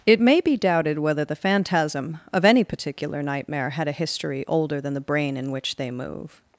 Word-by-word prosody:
It 220 +1 +8
may 265 +9 +7
be 320 -7 +2
doubted 165 -7 +1
whether 150 0 0
the 150 0 -5
phantasm 160 -4 0
of 185 0 +1
any 225 +4 +8
particular 145 -4 -7
nightmare 140 -1 -4
had 160 +1 -3
a - - 0
history 140 -3 -4
older 155 -3 0
than 140 0 -6
the 140 - -4
brain 145 -1 -1
in 135 +1 -6
which 135 0 -4
they 130 -3 -6
move. 125 +1 -11
150 Hz, 200 wpm, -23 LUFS, 140-175 Hz, -, It